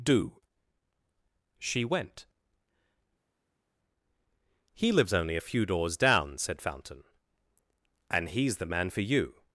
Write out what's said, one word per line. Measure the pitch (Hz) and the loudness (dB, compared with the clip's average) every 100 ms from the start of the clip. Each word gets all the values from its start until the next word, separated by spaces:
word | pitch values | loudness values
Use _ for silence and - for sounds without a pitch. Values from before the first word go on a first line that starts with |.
"Do." | 131 123 65 - _ _ _ _ _ _ _ _ _ _ _ _ | 4 2 2 -10 _ _ _ _ _ _ _ _ _ _ _ _
She | - 127 | -4 -2
went. | 120 175 98 - - _ _ _ _ _ _ _ _ _ _ _ _ _ _ _ _ _ _ _ _ _ _ _ _ | 0 -2 -4 -14 -20 _ _ _ _ _ _ _ _ _ _ _ _ _ _ _ _ _ _ _ _ _ _ _ _
"He | - 233 | -2 2
lives | 196 98 | 4 4
only | 92 82 | 2 0
a | 82 - | -4 -2
few | 120 | -2
doors | 98 90 85 82 | 0 0 -2 2
down," | 131 107 73 69 | 4 4 2 -8
said | - 85 | -8 -6
Fountain, | - 69 - 69 - _ _ _ _ _ _ _ _ _ _ | -8 -10 -16 -20 -20 _ _ _ _ _ _ _ _ _ _
"and | 87 85 | -2 0
he's | 101 135 107 | -2 -2 -2
the | 85 | -4
man | 87 90 | -2 -2
for | 107 | -2
you. | 101 139 71 - _ | 0 0 -2 -8 _